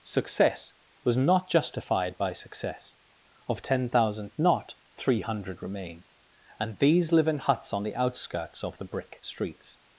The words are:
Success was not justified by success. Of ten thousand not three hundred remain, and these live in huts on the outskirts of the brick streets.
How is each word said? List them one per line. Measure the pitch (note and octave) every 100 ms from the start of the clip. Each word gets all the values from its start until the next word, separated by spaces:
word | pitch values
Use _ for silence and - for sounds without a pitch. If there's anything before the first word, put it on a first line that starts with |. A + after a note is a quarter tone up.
Success | - - - - E3 - - - _ _
was | B2+ A#2+
not | C#3 F3+ -
justified | E3 - - - G2+ F2+ -
by | F#2+
success. | - - - F#2+ - - - _ _ _ _ -
Of | A2+
ten | - C3 B2
thousand | B2 A2 G#2+ G#2 -
not | E3+ B2 - - _ -
three | - A#2
hundred | G2+ G#2+ F#2+ F2
remain, | F#2+ G2 F2 E2+ - _ _ _ - -
and | A2 G#2+
these | C#3+ E3+ E3
live | E3 D#3
in | D3
huts | - B2 -
on | G2+
the | G#2 A#2
outskirts | B2+ - - F2 E2+ -
of | F2+ -
the |
brick | F#2 F#2 - -
streets. | - - G2 D#2 - - _